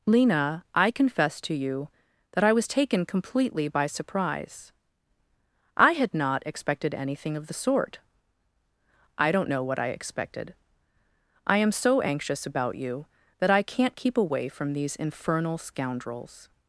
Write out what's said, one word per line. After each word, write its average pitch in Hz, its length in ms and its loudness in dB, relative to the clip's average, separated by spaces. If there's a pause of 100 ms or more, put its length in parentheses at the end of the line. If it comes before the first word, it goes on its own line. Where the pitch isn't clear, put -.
"Lena, 180 640 4
I 185 160 4
confess 240 520 0
to - 120 -4
you 135 360 -4 (420)
that 180 120 0
I 214 100 6
was 226 140 2
taken 220 380 0
completely 185 640 -2
by 147 180 0
surprise. - 840 -6 (1040)
I 277 140 8
had 277 220 0
not 135 320 0
expected 147 500 -4
anything 143 420 -6
of 151 80 -10
the 160 80 -12
sort. - 460 -2 (1160)
I 151 140 4
don't 190 180 2
know 135 140 -2
what 131 160 -2
I 120 100 -2
expected. - 680 -8 (880)
I 202 120 2
am 214 140 4
so 254 300 2
anxious 143 460 -2
about 131 320 -4
you 131 280 -8 (340)
that 185 100 2
I 196 120 6
can't - 340 -2
keep - 200 -2
away 139 320 0
from 143 240 -6
these 143 240 -4
infernal 160 640 -2
scoundrels. 123 920 -8 (200)